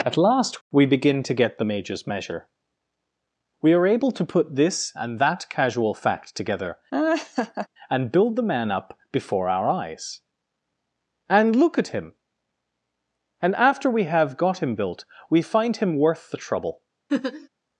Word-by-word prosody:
At - - -2
last 225 +8 +4
we 140 0 +7
begin 140 0 +3
to 130 - -2
get 120 -3 +1
the 110 - 0
Major's 105 -3 -4
measure. - - -7 1.1
We 160 +2 +6
are 175 +1 +5
able 240 +4 +3
to 185 - -3
put 160 -3 0
this 160 +5 +1
and 115 -1 -7
that 175 - +1
casual 120 -4 0
fact - - -4
together, - - -5 1.1
and 130 -2 -1
build 220 +7 +3
the 255 - 0
man 115 - -1
up - - -5
before 90 -1 -2
our 95 0 +1
eyes, - - -5 1.1
and 220 +3 +5
look 325 +4 +4
at - - +1
him. - - -8 1.3
And 180 +3 +1
after 270 +2 +4
we 225 -3 +1
have 155 -6 +1
got 185 +3 0
him 120 -8 -2
built, 95 -5 -5 0.2
we 165 +1 +5
find 225 +4 0
him 185 -8 0
worth 160 +3 +1
the - - -7
trouble. - - -5
165 Hz, 150 wpm, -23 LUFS, 130-220 Hz, 1.3 s, we